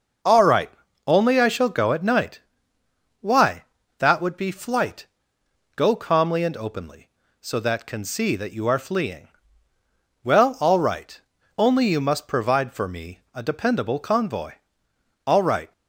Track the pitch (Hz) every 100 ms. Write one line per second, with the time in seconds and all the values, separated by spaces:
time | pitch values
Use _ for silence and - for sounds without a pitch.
0 | _ _ 185 226 190 113 80 _ _ _
1 | - 175 226 262 233 - 254 175 107 156
2 | 190 240 110 - _ _ _ _ _ _
3 | _ _ - 262 165 85 _ _ _ _
4 | 135 165 180 175 190 175 - 247 120 -
5 | - _ _ _ _ _ _ - 175 220
6 | - 160 165 165 170 120 107 - 80 71
7 | _ _ _ _ - 120 113 113 - 110
8 | 101 - 220 104 104 110 110 131 - 190
9 | 123 78 - _ _ _ _ _ _ _
10 | _ _ 120 165 262 - 151 185 135 80
11 | - - _ _ _ - 226 254 240 156
12 | 139 - - 131 117 135 131 - 95 87
13 | 82 90 _ 127 120 - 240 214 107 143
14 | - 220 208 110 78 - _ _ _ _
15 | _ _ - 180 175 101 - _